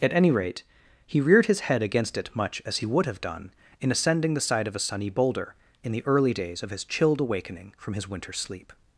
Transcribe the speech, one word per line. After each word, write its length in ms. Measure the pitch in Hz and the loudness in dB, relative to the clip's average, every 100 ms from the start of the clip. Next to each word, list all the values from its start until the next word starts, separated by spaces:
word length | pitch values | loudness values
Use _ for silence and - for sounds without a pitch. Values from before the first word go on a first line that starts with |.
At 120 | 135 | 2
any 180 | 170 180 | 6 6
rate, 320 | 117 90 - _ _ _ _ | 4 0 -8 _ _ _ _
he 160 | _ 147 | _ 0
reared 240 | 139 214 | 8 8
his 160 | 220 196 | 8 0
head 220 | - 127 | 0 0
against 340 | 107 120 107 101 | 2 0 -2 -6
it 120 | - | -6
much 280 | - 101 - | -4 -4 -6
as 120 | - - | -6 -6
he 80 | |
would 200 | 107 139 | 0 0
have 160 | 180 95 | 0 -6
done 320 | 92 82 85 _ _ _ | -10 -10 -14 _ _ _
in 120 | 131 | -2
ascending 420 | 123 160 165 160 | 0 2 0 0
the 80 | 151 | -2
side 260 | - 113 107 | 0 0 0
of 80 | |
a 100 | 101 | -4
sunny 240 | - 101 101 | -6 -4 -4
boulder 460 | 98 131 110 87 - _ _ | 0 0 0 -8 -14 _ _
in 80 | 123 | -6
the 120 | 113 | -4
early 280 | - 139 135 | 2 2 2
days 300 | 101 87 87 | 0 -6 -8
of 80 | 101 | -10
his 140 | 98 | -10
chilled 380 | - - 156 147 | -8 2 2 2
awakening 540 | 131 98 - 87 95 _ | 0 -2 -4 -14 -14 _
from 180 | - | -8
his 120 | 104 95 | -8 -6
winter 260 | 95 - | -10 -8
sleep. 400 | - - 92 - - _ | -10 -8 -12 -14 -20 _